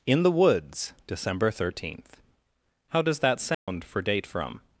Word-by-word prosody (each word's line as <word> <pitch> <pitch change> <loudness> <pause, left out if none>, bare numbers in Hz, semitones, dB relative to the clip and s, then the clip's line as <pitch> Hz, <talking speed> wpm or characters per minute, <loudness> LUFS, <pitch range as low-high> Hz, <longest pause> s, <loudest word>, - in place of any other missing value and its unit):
In 135 +7 +5
the 180 - +7
Woods, 165 - +3
December 95 +4 -1
thirteenth. 90 -4 -7 0.7
How 165 0 +2
does 160 -2 +1
that 130 -4 +3
sound 95 - -4
for 100 - -4
date 100 +1 0
from? - - -7
110 Hz, 150 wpm, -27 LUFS, -, 0.7 s, the